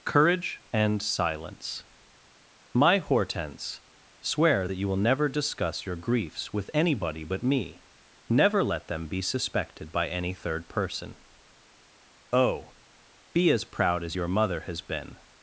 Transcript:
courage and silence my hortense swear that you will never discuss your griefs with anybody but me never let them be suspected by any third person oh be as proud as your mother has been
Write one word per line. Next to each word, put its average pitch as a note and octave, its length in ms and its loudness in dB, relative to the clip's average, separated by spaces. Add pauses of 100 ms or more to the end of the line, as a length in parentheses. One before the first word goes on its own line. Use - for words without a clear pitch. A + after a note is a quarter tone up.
courage E3+ 580 2 (100)
and G#2+ 280 2
silence - 800 -4 (880)
my D#3+ 240 4
hortense F#2+ 840 -2 (380)
swear C3 480 2
that F#2 120 -2
you G2 120 0
will F#2+ 80 2
never C3 320 2
discuss B2 580 -4
your F2+ 100 -4
griefs F#2 560 -2
with G#2 220 -4
anybody F#2+ 500 0
but F#2+ 180 -4
me A#2 420 -2 (440)
never F#3 340 4
let F2+ 260 -2
them E2 200 -4
be F#2 140 -2
suspected - 680 -4
by E2+ 160 0
any F2+ 260 -2
third E2 340 -4
person F2+ 480 -4 (1160)
oh G#2 420 2 (580)
be F3 180 4
as A#2 140 2
proud F2 400 0
as E2 120 -6
your F2+ 140 0
mother F#2 340 0
has E2+ 200 -8
been D2 360 -8 (240)